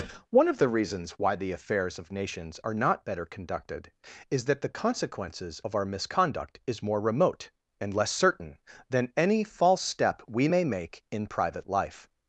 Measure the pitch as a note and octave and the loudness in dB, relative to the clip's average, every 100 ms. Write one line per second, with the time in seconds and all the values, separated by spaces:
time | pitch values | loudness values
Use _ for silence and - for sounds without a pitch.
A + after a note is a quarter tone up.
0 | - - _ A#3+ E4+ C4+ C3+ A2+ G2+ G2 | -16 -18 _ 4 4 4 2 2 0 -4
1 | F2 - G2 G2+ F#2+ F2 - G#2 F#2 F#2 | -8 -2 -2 0 -4 -6 -2 0 0 -6
2 | F2+ G2 G2 - E2 - A2+ A2 C3+ G3 | -10 -6 -6 -8 -12 -8 -6 0 2 0
3 | - F2+ E2+ - F2 F2 - D#2 - _ | -4 -6 -6 -10 -8 -8 -6 -10 -12 _
4 | - - - C3+ A#2 C#3 C3 - A3+ B3 | -20 -20 -4 -2 0 -2 -2 -2 -2 -2
5 | D3+ - F#2 - F2+ D#2+ G#2+ G#2 G2 F#2+ | -6 -6 -8 -8 -10 -8 -4 -2 -2 -4
6 | - - F3+ F#2+ D2 - - A2+ G#2 G#2 | -4 0 0 0 -8 -8 -6 -4 -2 0
7 | A2 A#2 E3+ - - _ _ _ G#2 G2 | 0 2 2 0 -16 _ _ _ -4 0
8 | G#2 - F#3 - D#2+ C#2+ _ - - B2+ | 0 4 2 2 -14 -16 _ -20 -2 0
9 | B2 - F3+ A3 G#3 - F3 F#3 - - | 2 2 4 2 0 4 6 6 0 2
10 | A2 - - A2+ D3 F3 E3+ F#2+ E2 - | 0 0 -4 2 4 4 2 -2 -4 -12
11 | _ G#2+ G#2 - F2 E2+ - F#2+ E2 - | _ -6 -4 -2 -2 -2 -2 -2 -2 -8
12 | - _ | -20 _